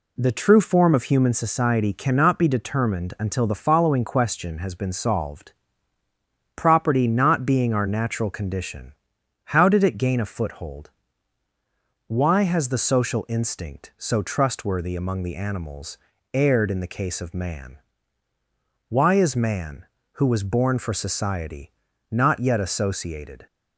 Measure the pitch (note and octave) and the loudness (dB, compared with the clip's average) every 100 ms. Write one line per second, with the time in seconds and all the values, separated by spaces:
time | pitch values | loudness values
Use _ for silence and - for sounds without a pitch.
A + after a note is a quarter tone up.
0 | _ - B2 A#2 - G#3+ - F3+ F3 C#3 | _ -2 -2 0 6 6 6 4 4 4
1 | - C3+ B2+ A#2+ A2 - A#2+ A#2 G#2 G2 | 2 2 4 0 -4 -2 0 2 0 -2
2 | C#3 B2+ E3 - E3 B2+ - C#3 A#2+ F#2 | 0 4 2 4 2 0 -2 -2 0 0
3 | F2 - G#2+ - A2+ G#2 - D#3+ E3 C3+ | -4 -4 -4 -2 -2 0 2 2 4 0
4 | A2+ C3+ A#2 - F2 D#2+ F#2+ F2 F#2+ F2+ | 0 0 0 -4 -8 -6 -6 -4 -6 -4
5 | A#2+ F#2+ D2 D2 - _ _ _ _ _ | -2 -2 -2 -10 -20 _ _ _ _ _
6 | _ _ _ _ _ - E3 D#3+ D#3+ C3+ | _ _ _ _ _ -2 2 4 4 2
7 | A#2+ A2+ C#3+ D#3 C3 C3+ A#2+ A2 G2 G#2+ | 2 4 4 2 2 2 2 0 0 -2
8 | A2+ - A2 - G2 F#2 E2+ C#2+ B1 - | -4 -2 -4 -4 -4 -4 -6 -12 -18 -20
9 | _ _ _ _ - D3+ F#3 G3+ F#3+ G#2+ | _ _ _ _ -2 4 4 4 2 0
10 | B2+ B2+ G#2 - A2 - E2 C#2+ D2+ _ | -2 0 -4 -4 -6 -6 -12 -12 -16 _
11 | _ _ _ _ _ _ _ _ _ _ | _ _ _ _ _ _ _ _ _ _
12 | _ A2+ D3 F#3+ F#3+ F3 C3 B2 - C3 | _ 0 2 4 2 0 0 -2 2 0
13 | A#2+ A#2 - A2+ A#2 - D#2+ C#2 - _ | 2 -2 -2 -2 -2 -6 -10 -12 -20 _
14 | - A2+ G2 - C3+ - G#2 F#2 F2 F2 | -2 -2 -2 0 0 0 -4 -2 -2 -4
15 | F#2 F#2+ F2+ D2+ G2+ G2 D#2 C#2+ - - | -4 -4 -4 -6 -6 -6 -8 -12 -14 -18
16 | _ _ _ C3 C#3+ B2 G#2 F#2 F2+ - | _ _ _ 0 2 2 0 -2 -4 -6
17 | F#2+ - F2 F2+ F2+ D2+ C2 C#2 _ _ | -6 -6 -8 -6 -6 -8 -14 -20 _ _
18 | _ _ _ _ _ _ _ _ _ A#2 | _ _ _ _ _ _ _ _ _ 2
19 | D#3+ G3 F3 B2+ A2+ G2+ D#2 C#2 - _ | 4 4 2 2 -2 -2 -6 -12 -20 _
20 | _ - C3+ A2+ G2 A#2+ B2+ B2+ - G#2 | _ -2 0 0 0 0 2 0 -2 -6
21 | G2 - G2+ F#2 D#2+ D2 D2 _ _ _ | -4 -4 -4 -4 -6 -10 -16 _ _ _
22 | _ A2+ C#3 - B2+ A2+ F#2 - G2+ F#2+ | _ 0 2 2 0 0 -2 -2 -2 -2
23 | F2 D#2 D2 C2 - _ _ | -8 -10 -12 -16 -20 _ _